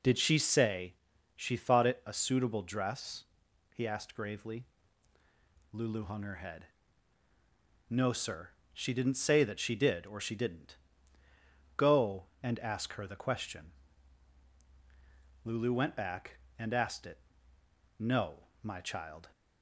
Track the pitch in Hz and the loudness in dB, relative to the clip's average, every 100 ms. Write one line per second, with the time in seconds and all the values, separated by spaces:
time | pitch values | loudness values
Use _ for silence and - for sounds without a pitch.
0 | 127 120 - 156 - - 117 92 90 _ | 4 4 4 4 6 6 4 2 -8 _
1 | _ _ _ - - 120 - 120 120 123 | _ _ _ -12 -6 -4 6 6 6 2
2 | - - - 131 123 104 87 101 98 135 | -6 -4 2 2 2 -2 -4 -4 -4 -4
3 | - - - _ _ _ _ - 113 107 | -10 -14 -16 _ _ _ _ -6 -4 -4
4 | - - 104 104 110 113 123 _ _ _ | -8 -8 -8 -8 -8 -10 -12 _ _ _
5 | _ _ _ _ _ _ _ 107 117 110 | _ _ _ _ _ _ _ -4 -2 -2
6 | 98 107 101 90 92 80 - _ _ _ | -4 -6 -6 -8 -10 -12 -18 _ _ _
7 | _ _ _ _ _ _ _ _ _ 117 | _ _ _ _ _ _ _ _ _ 0
8 | 127 113 - 82 - _ _ - - 123 | 2 0 -6 -6 -12 _ _ -8 -4 0
9 | 127 135 - 151 120 98 - 107 139 87 | 0 0 4 4 4 0 -4 2 2 2
10 | 95 104 - 104 120 85 73 - _ _ | -6 -8 -8 -2 -2 -4 -18 -20 _ _
11 | _ - _ - - _ - - 143 147 | _ -20 _ -20 -20 _ -10 2 6 6
12 | 110 98 - _ 123 113 117 101 - - | 6 -2 -12 _ -4 -2 -2 -4 -6 -8
13 | 98 98 - 123 - - 80 - - _ | -10 -6 -2 -2 -4 -12 -16 -20 -20 _
14 | - - - - - - - - - - | -20 -20 -20 -20 -20 -20 -20 -20 -20 -20
15 | - - - - 113 113 120 123 135 - | -20 -20 -20 -12 -6 0 2 2 0 -2
16 | 95 92 - - - - 113 120 110 - | -4 -6 -10 -20 -20 -8 -2 0 0 -4
17 | 87 80 _ _ - - _ _ _ - | -12 -18 _ _ -20 -20 _ _ _ -6
18 | 113 127 87 73 - _ 107 92 - 92 | 2 2 2 -6 -20 _ -10 -8 -8 -8
19 | 80 78 - _ _ _ | -10 -14 -18 _ _ _